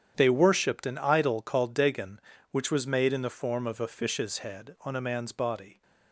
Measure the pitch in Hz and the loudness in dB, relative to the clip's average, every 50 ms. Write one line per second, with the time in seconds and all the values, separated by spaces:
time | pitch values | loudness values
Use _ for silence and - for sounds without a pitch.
0 | _ _ _ - 139 127 123 131 170 190 185 - - 139 120 - - 131 123 147 | _ _ _ 4 6 6 8 8 6 6 6 4 0 -2 -2 -2 -6 -8 -8 -2
1 | 139 147 151 160 151 139 113 113 - - - 131 123 120 120 131 139 143 131 - | 2 2 2 4 4 2 0 -2 -4 -2 0 0 0 0 0 2 2 2 0 -2
2 | 98 95 101 - _ - - - _ _ - 135 131 - 160 143 123 135 135 127 | -10 -10 -12 -20 _ -20 -20 -20 _ _ -6 -4 -2 0 -2 -2 0 0 0 2
3 | 131 131 135 135 127 120 - - - 123 120 123 123 117 110 - 117 113 - - | 2 2 0 0 -4 -6 -6 -6 -4 -4 -4 -2 -4 -4 -4 -4 -6 -8 -6 -6
4 | 120 110 - - 120 101 - - - 110 98 95 - - 170 _ - 139 135 127 | -6 -4 -4 -4 -6 -6 -6 -10 -10 -10 -12 -14 -18 -20 -20 _ -10 -8 -6 -6
5 | 127 123 123 120 120 110 - - 123 117 113 101 95 101 - _ _ _ _ _ | -4 -4 -4 -4 -6 -8 -6 -4 -4 -4 -4 -6 -10 -20 -20 _ _ _ _ _
6 | _ _ | _ _